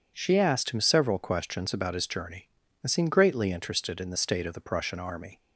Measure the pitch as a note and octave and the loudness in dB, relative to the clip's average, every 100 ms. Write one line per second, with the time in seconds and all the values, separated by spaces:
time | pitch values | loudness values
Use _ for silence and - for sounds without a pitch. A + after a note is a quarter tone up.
0 | _ - - F#3+ F#3 B2+ - A2+ - D#3+ | _ -8 2 4 4 2 -2 0 4 4
1 | B2+ F#2+ - F2+ - - F#2 G2+ F#2 F2+ | 4 0 0 -2 -2 -6 -4 -2 -2 -2
2 | - F#2 F2+ F#2 _ _ _ _ C3+ - | -4 -6 -8 -14 _ _ _ _ -2 0
3 | E3+ F#3 G3 C3 G2+ F2 - - - F2 | 4 6 6 4 0 0 -4 -6 -4 -6
4 | F#2 F2+ - F2+ E2+ E2+ - F2 - F2 | -6 -4 0 0 -2 -8 -4 -4 -4 -6
5 | F2+ E2+ F#2 - _ | -8 -8 -12 -18 _